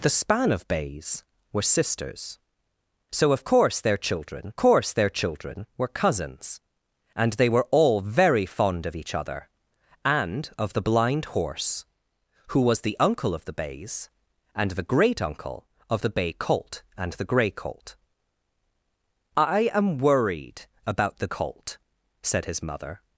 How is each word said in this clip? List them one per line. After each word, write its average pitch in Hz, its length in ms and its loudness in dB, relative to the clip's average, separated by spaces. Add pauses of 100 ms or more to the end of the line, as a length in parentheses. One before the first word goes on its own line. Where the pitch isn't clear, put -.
The 151 80 2
span 233 420 4
of 95 160 -2
Bays 76 560 -6 (300)
were 104 80 0
sisters, - 760 0 (720)
so 151 200 4
of 135 120 0
course 233 360 4
their 104 180 2
children - 580 -6
course 226 360 4
their 104 180 2
children 78 560 -6 (100)
were 127 220 -4
cousins, 92 600 -2 (560)
and 113 180 2
they 123 160 4
were 120 200 2
all 135 320 4
very 113 460 2
fond 90 400 0
of 82 80 -6
each 80 180 -8
other 73 360 -6 (560)
and 135 520 -2
of 107 160 -4
the 110 80 0
Blind 117 460 0
Horse, - 580 -6 (640)
who 139 140 2
was 117 200 2
the 107 180 -4
uncle 139 360 2
of 78 100 -10
the 87 80 -10
Bays 76 560 -8 (460)
and 104 160 0
the 87 180 -4
great 202 320 2
uncle 73 460 -8 (200)
of 110 140 0
the 117 80 0
Bay 90 240 -2
Colt - 480 -2 (160)
and 90 160 -4
the - 160 -8
Gray 120 220 2
Colt. - 440 -12 (1400)
"I 185 380 2
am 202 240 0
worried 107 680 0 (220)
about 104 300 -2
the 98 140 -4
Colt," - 480 -8 (420)
said - 240 -2
his - 180 -6
mother. 73 380 -10 (180)